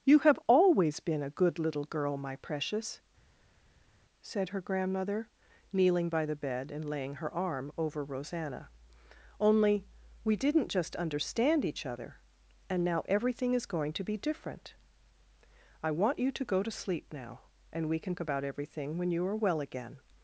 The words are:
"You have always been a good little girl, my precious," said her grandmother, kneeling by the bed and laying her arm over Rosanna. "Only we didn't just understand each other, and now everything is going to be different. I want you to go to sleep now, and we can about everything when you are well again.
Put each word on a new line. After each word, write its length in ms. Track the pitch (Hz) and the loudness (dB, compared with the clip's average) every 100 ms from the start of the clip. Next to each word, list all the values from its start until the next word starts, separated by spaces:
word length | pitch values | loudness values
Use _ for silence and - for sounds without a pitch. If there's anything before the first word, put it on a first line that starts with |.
"You 140 | - 294 | 8 8
have 200 | 311 254 - | 8 4 6
always 520 | 262 392 247 160 147 | 8 8 6 4 0
been 220 | - 156 | -2 -2
a 140 | 143 | -4
good 240 | - 180 160 | 2 2 2
little 240 | 160 147 | -2 -2
girl, 340 | 143 156 143 139 | -4 -2 -2 -2
my 180 | 139 | -6
precious," 640 | 135 - 147 - 208 220 - _ _ _ _ _ _ _ _ _ _ _ _ | -10 -6 -4 -2 -4 -6 -14 _ _ _ _ _ _ _ _ _ _ _ _
said 300 | - 208 185 | -8 -4 -4
her 100 | 196 | -6
grandmother, 680 | 185 190 185 190 190 208 226 _ _ - _ | -4 -2 -2 -2 -2 -4 -6 _ _ -20 _
kneeling 380 | 190 185 175 170 | 4 4 4 2
by 160 | 160 151 | 0 -2
the 80 | |
bed 360 | 151 139 127 143 | -2 -2 -2 -4
and 160 | 147 151 | -6 -6
laying 280 | 147 135 | -4 -6
her 180 | 139 160 | -6 -6
arm 400 | 170 185 139 139 - | -4 -2 -4 -6 -4
over 260 | 160 151 | -4 -4
Rosanna. 640 | 143 135 143 170 156 135 135 - - - - - - - | -6 -6 -6 -6 -6 -8 -12 -20 -20 -20 -20 -20 -20 0
"Only 460 | 214 214 208 208 - - - - | 4 6 4 2 -2 -20 -20 -6
we 140 | 220 214 | 0 2
didn't 320 | 277 302 - | 4 2 2
just 260 | 190 160 - | -2 -2 -4
understand 680 | 170 147 - - 262 320 | -2 -2 -4 0 2 2
each 220 | 196 - 139 | 0 -4 -8
other, 300 | 123 - - _ _ _ _ _ | -8 -10 -14 _ _ _ _ _
and 160 | 180 | 0
now 180 | 175 165 - | 2 0 0
everything 460 | 208 240 240 247 | 0 0 0 0
is 100 | 247 | 0
going 280 | - 165 147 | -2 -2 -2
to 120 | 156 | -4
be 140 | 185 208 | -6 -4
different. 560 | 294 302 - - - - _ _ _ _ _ _ _ - - - | -4 -4 -8 -10 -16 -20 _ _ _ _ _ _ _ -20 -20 -8
I 80 | 160 | -4
want 280 | 156 214 - | 0 0 0
you 120 | 254 | -4
to 140 | - | -4
go 180 | 254 185 | -2 -2
to 80 | 214 | -2
sleep 400 | - - 175 - | -6 -4 -4 -6
now, 300 | 147 117 120 - _ _ | -12 -10 -14 -18 _ _
and 160 | 165 156 | -6 -2
we 100 | 160 | -2
can 160 | - 180 | -4 -4
about 240 | 156 139 | -2 -2
everything 540 | 139 135 147 - 143 165 | -4 -6 -8 -6 -6 -2
when 140 | 180 | 0
you 160 | 170 185 | 0 0
are 100 | 214 | 0
well 240 | 208 160 | 0 0
again. 380 | 143 127 117 127 _ _ | -4 -8 -10 -14 _ _